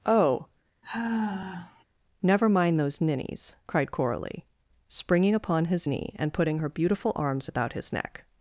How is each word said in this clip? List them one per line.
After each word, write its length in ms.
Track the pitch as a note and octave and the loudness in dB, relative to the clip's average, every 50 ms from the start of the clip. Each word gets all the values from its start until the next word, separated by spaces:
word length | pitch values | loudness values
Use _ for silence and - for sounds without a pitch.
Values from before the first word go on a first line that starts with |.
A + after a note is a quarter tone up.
| _ | _
"Oh! 420 | - A3+ A3+ F3+ C#3+ B2+ - - _ _ _ _ _ _ _ _ - - A3+ A#3 A3+ A3+ A3 A3 G#3 G3 F#3+ F#3 F#3 F3+ F3 F3 - - _ _ _ _ _ _ _ _ _ | 4 4 4 6 4 2 0 -2 _ _ _ _ _ _ _ _ -10 -6 -6 -4 -2 -2 -2 -2 -2 -4 -6 -8 -10 -10 -12 -14 -16 -20 _ _ _ _ _ _ _ _ _
never 260 | - F3+ G3 G3+ A3+ A3 | 2 4 4 4 4 4
mind 320 | G3+ F#3 F3 E3+ E3 D#3 | 4 6 4 4 4 4
those 200 | D3 C#3+ C#3+ - | 2 0 0 0
ninnies," 560 | E3 D#3+ D3 B2+ - - - - - - - _ _ - | 0 2 2 0 -4 -6 -8 -10 -12 -14 -16 _ _ -4
cried 240 | - D#3+ C#3 - | -2 -2 -2 -2
Coralie, 540 | - - C3+ B2 A2+ D2 - - - - - _ _ _ _ _ _ _ _ _ | -2 -2 -2 -2 -2 -4 -6 -8 -10 -12 -16 _ _ _ _ _ _ _ _ _
springing 460 | - - - - F3+ F3 F#3 G3+ G#3+ | -6 -6 0 2 2 4 4 4 2
upon 320 | G#3+ - - E3+ D#3+ E3+ | 2 0 0 0 0 2
his 200 | E3 F#3 E3+ - | 0 0 -2 0
knee 320 | C#3+ C3+ - - - - | -2 -4 -4 -6 -8 -6
and 180 | - D3+ D3+ - | -4 -4 -2 0
putting 260 | - E3+ D#3 D#3 D#3 | 0 0 0 0 -2
her 100 | D#3+ D3 | -4 -4
beautiful 420 | - - E3 F3 G3+ - - A3+ - | -2 -2 0 0 0 0 -2 -4 -2
arms 340 | - D3+ C#3+ C3+ C3+ - - | 0 -2 -2 -2 -2 -4 -4
about 240 | - B2+ A#2+ A#2 - | -4 -4 -4 -4 -4
his 180 | A2+ - - | -8 -8 -6
neck. 320 | - - - - _ - - _ _ _ | -4 -6 -6 -6 _ -18 -20 _ _ _